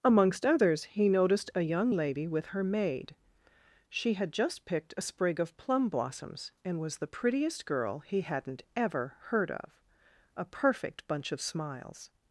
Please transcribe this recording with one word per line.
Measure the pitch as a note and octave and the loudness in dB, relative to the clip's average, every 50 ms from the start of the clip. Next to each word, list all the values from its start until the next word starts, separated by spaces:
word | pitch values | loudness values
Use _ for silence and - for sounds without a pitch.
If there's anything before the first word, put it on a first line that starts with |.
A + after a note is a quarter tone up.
| - | 6
Amongst | C4 A#3 G#3 F#3+ F#3+ F#3 - - | 8 8 8 8 6 4 2 2
others, | C4+ D#4+ D4 A3 F3 D#3 D#3 - | 2 4 6 6 6 4 2 -2
he | - - G#3 G#3 G3+ | -8 0 2 4 6
noticed | F#3+ F#3+ F#3 F#3 G3 G3+ - - - | 6 6 6 4 4 2 0 -4 -2
a | F#3 | -2
young | E3+ D#3 E3 F3 A3 B3+ | 0 0 0 2 2 2
lady | A3+ E3+ D3+ C#3+ C3 C#3+ D#3 | 2 2 0 0 -2 -2 -4
with | E3+ D#3+ D#3 D#3 | -2 -2 -4 -4
her | - - G3 F#3+ | -4 -4 -2 -2
maid. | F#3+ G3 G#3+ G#3 F3 C3 - - - - _ _ _ _ _ _ _ _ _ _ _ _ _ _ | 0 0 0 0 -2 -2 -4 -8 -12 -18 _ _ _ _ _ _ _ _ _ _ _ _ _ _
She | _ - - - A#3 G#3+ | _ -10 -4 -2 -2 0
had | F#3 G3+ D#3+ | 0 -2 -4
just | - - A#3 E4+ - - _ | 0 -2 -2 -2 -2 -8 _
picked | - F#3 D#3 - _ - | -4 -4 -4 -4 _ -10
a | - | -8
sprig | - - - _ F#3 F3 E3 - | -8 -8 -4 _ 0 0 2 0
of | E3+ D#3+ _ | -4 -4 _
plum | - - - B3+ C4+ C4 G#3+ | -14 -4 0 0 2 2 0
blossoms, | - B2+ A#2 C3 - - - - - - - - _ _ _ | 0 -2 -2 -2 -6 -10 -12 -12 -12 -14 -14 -16 _ _ _
and | F#3 F3 D#3+ | -6 -4 -4
was | D#3+ D#3 - - | -4 -6 -6 -8
the | D3+ | -8
prettiest | D3 - - - A#3+ A#3+ C#4 D4+ D#4+ - - - | -8 -6 0 0 0 2 2 -2 -2 -4 -8 -6
girl | - D3+ C3 A#2 G#2 G#2 - | -4 -2 -2 -2 -2 -4 -6
he | - - G3 G3 | -8 -4 -4 -4
hadn't | E3+ E3 D#3+ C3+ - C3+ C3 - - _ _ | -2 -2 -6 -4 -4 -6 -10 -10 -14 _ _
ever | A#3+ A#3+ G3 - C#3 A#2+ C3+ - _ - - | -2 -2 -2 -2 -4 -4 -4 -10 _ -8 -2
heard | A#3+ A3 F#3 - | -2 0 0 -2
of | A#1 - - - _ _ _ _ _ _ _ _ _ _ _ _ _ | -4 -8 -10 -14 _ _ _ _ _ _ _ _ _ _ _ _ _
a | - F3 | -10 -10
perfect | - - - - C4+ B3 - - - - - _ | -10 -6 0 0 0 0 0 -6 -10 -10 -12 _
bunch | - D3+ D3 C#3 - | -6 -6 -6 -4 -6
of | D3+ C3 | -6 -6
smiles. | - - - E3 D#3 D3 C3+ B2 - - - - - - _ _ _ _ | -6 -6 -6 -6 -6 -6 -10 -12 -14 -16 -18 -18 -20 -20 _ _ _ _